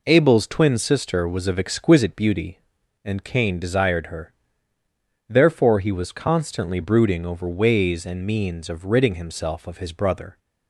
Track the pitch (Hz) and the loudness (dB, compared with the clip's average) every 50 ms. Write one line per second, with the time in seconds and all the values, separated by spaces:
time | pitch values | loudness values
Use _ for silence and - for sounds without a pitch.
0 | _ - 156 170 156 139 120 110 - - - - 160 147 127 110 - - 143 131 | _ 6 4 6 8 6 6 6 4 0 0 2 2 2 2 0 0 0 0 0
1 | - - - 90 85 85 87 92 90 95 90 95 92 - - - - - 165 147 | 0 -4 -2 -2 -2 -2 -4 -2 -2 -2 -2 -2 -4 -4 -6 -4 4 6 6 6
2 | 117 90 - - 107 107 101 - 82 87 - _ _ _ _ _ _ _ _ _ | 6 0 -2 -2 0 0 0 0 -4 -8 -14 _ _ _ _ _ _ _ _ _
3 | _ 107 98 98 _ - - 131 117 101 90 85 90 87 90 95 95 92 87 85 | _ -6 -6 -6 _ -4 -2 0 0 0 -2 -4 -6 -2 -2 0 0 0 0 -2
4 | 80 - - 80 80 _ _ _ _ _ _ _ _ _ _ _ _ _ _ _ | -4 -8 -14 -14 -14 _ _ _ _ _ _ _ _ _ _ _ _ _ _ _
5 | _ _ _ _ _ _ 107 123 147 165 160 - - 120 110 101 95 104 98 90 | _ _ _ _ _ _ 4 4 4 4 4 2 2 2 2 2 0 -2 -2 -4
6 | 90 - - - - 160 165 165 151 - - - 101 85 92 90 85 92 107 117 | -6 -8 -8 -6 -2 -2 -2 -2 -2 -4 -8 -8 -6 -4 -4 -6 -2 2 2 4
7 | 117 101 90 82 85 87 87 90 90 87 87 90 107 117 117 104 95 87 87 82 | 4 2 0 -4 -4 -8 -8 -6 -8 -8 -2 0 2 2 2 2 0 0 -2 -4
8 | 87 92 90 92 92 104 110 110 101 92 85 85 80 87 85 80 90 95 110 127 | -6 -8 -8 -6 -6 -4 -4 -2 -4 -4 -6 -8 -10 -10 -12 -10 -4 0 2 2
9 | 135 117 90 85 85 82 - - - 80 78 - - 90 87 - 95 85 82 - | 2 0 -2 -6 -10 -12 -10 -6 -6 -6 -6 -8 -12 -16 -12 -10 -12 -12 -6 -2
10 | 104 95 90 - - - _ _ _ _ _ _ _ | -2 -2 -2 -4 -8 -18 _ _ _ _ _ _ _